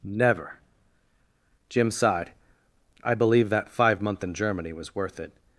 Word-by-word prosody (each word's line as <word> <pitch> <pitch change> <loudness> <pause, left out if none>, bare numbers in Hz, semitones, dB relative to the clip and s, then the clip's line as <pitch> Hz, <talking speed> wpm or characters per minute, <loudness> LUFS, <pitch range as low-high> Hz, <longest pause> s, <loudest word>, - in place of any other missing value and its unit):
"Never!" 110 +4 0 1.1
Jim 120 -2 +2
sighed. 115 - +1 0.7
"I 120 - +1
believe 115 -1 +4
that 105 0 -1
five 115 -5 +3
month 105 -2 -4
in 90 -2 -5
Germany 90 -4 -3
was 80 -2 -13
worth - - -6
it." - - -12
105 Hz, 140 wpm, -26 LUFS, 95-115 Hz, 1.1 s, believe